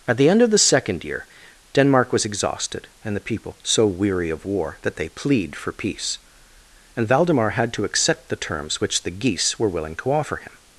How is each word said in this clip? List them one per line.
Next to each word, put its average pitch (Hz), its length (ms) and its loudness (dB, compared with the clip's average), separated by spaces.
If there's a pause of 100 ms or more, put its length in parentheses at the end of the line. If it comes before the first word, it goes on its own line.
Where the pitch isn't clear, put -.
At 117 100 0
the 139 120 6
end 214 120 6
of 240 100 6
the 214 60 4
second 98 460 2
year 71 240 -8 (460)
Denmark 135 380 4
was 117 140 0
exhausted - 640 -6 (160)
and 107 120 -4
the 98 60 -4
people - 420 -8
so - 240 4
weary 92 420 0
of 78 160 -6
war 92 360 -4
that 101 140 -4
they 80 140 -6
plead 101 480 -2
for - 160 -8
peace, - 460 -6 (800)
and 117 120 -2
Valdemar 135 420 2
had 117 240 -2
to 107 100 -4
accept - 460 -2
the 131 60 -4
terms 78 440 -8
which - 240 -2
the 95 60 -6
"geese" 98 500 -4
were 110 100 2
willing 80 280 -6
to 131 140 -4
offer 147 260 -2
him. - 140 -16 (260)